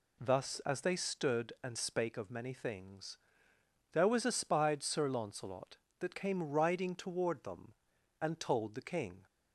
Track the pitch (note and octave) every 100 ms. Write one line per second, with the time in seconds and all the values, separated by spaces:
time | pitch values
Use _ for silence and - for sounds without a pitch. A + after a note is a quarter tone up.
0 | _ _ A#2+ C3+ - - - C3+ F3+ F3+
1 | - - D3 A#2 A#2 - C3 A#2 - -
2 | A#2 B2 G2 A#2 B2 B2+ C3+ G2 F#2+ G2
3 | - - _ _ _ _ _ _ _ D#3+
4 | F#3+ A#3+ - - - D#3+ D3+ D3+ - -
5 | C#3+ B2+ G#2+ - G2+ F#2 - - _ _
6 | F3+ - G3 F#3+ D#3 D3+ D#3+ F3+ F#3 F3
7 | F#3+ F3 F3+ C#3+ - E2+ A2 _ _ _
8 | _ _ D#3 E3 - B2+ G#2+ A2 - F3
9 | G#2+ F#2 - _ _